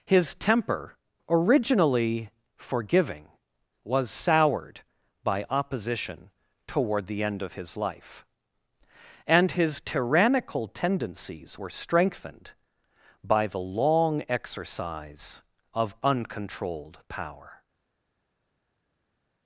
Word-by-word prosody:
His 180 -5 +4
temper, 225 +3 0 0.3
originally 165 - +4 0.2
forgiving, 120 - 0 0.6
was 130 +2 0
soured 155 - +2 0.4
by 100 +1 -1
opposition 130 -5 -3 0.4
toward 105 -3 -1
the 105 0 -3
end 100 -2 -3
of 95 - -8
his 90 -3 -10
life, - - -7 1.0
and 175 +2 +6
his 160 -5 0
tyrannical 160 - +2
tendencies 175 - -4
were - - -9
strengthened 175 +2 -1 0.7
by 110 0 +3
the 95 -1 -6
long 150 - +2
exercise 75 -10 -6 0.3
of 115 -2 -1
uncontrolled 105 - -3
power. - - -11
125 Hz, 85 wpm, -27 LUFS, 105-165 Hz, 1.0 s, and